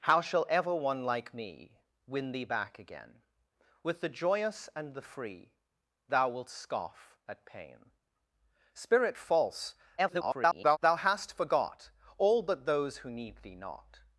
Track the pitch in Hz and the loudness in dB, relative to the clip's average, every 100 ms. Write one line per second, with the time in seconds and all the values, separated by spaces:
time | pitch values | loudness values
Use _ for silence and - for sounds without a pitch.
0 | - 160 165 175 - 165 175 170 139 135 | 6 4 4 0 4 2 2 0 0 0
1 | 123 120 117 120 113 71 - _ _ _ | -2 -2 -4 -10 -10 -12 -20 _ _ _
2 | - 135 135 127 120 113 98 - 95 78 | -6 -4 -4 -6 -2 -2 -4 -10 -16 -16
3 | 57 - _ _ _ _ _ _ 160 170 | -16 -20 _ _ _ _ _ _ -6 -4
4 | 165 - 170 208 214 208 - 156 151 135 | -6 -2 0 2 0 -6 -12 -10 -10 -12
5 | - - 113 90 - _ _ _ _ _ | -12 -10 -10 -10 -18 _ _ _ _ _
6 | _ 135 131 123 123 - - 117 85 - | _ 2 2 0 -10 -14 -6 -6 -6 -12
7 | - _ - 101 - 107 73 58 - _ | -20 _ -14 -14 -14 -18 -18 -20 -20 _
8 | _ _ _ _ _ _ _ - - 233 | _ _ _ _ _ _ _ -20 2 4
9 | 233 - - 165 110 - - - _ - | 4 -2 2 2 2 -2 -12 -12 _ -2
10 | 185 175 - 135 165 175 151 151 165 165 | 0 0 -2 2 2 4 2 4 4 4
11 | 190 202 - - 160 151 104 - - _ | 2 0 -4 -6 0 2 0 -6 -20 _
12 | - - 202 233 202 160 131 147 143 - | -20 0 4 4 2 -2 0 0 0 -6
13 | 131 117 113 - 101 92 95 69 - - | -10 -10 -10 -12 -18 -14 -12 -12 -16 -20
14 | _ | _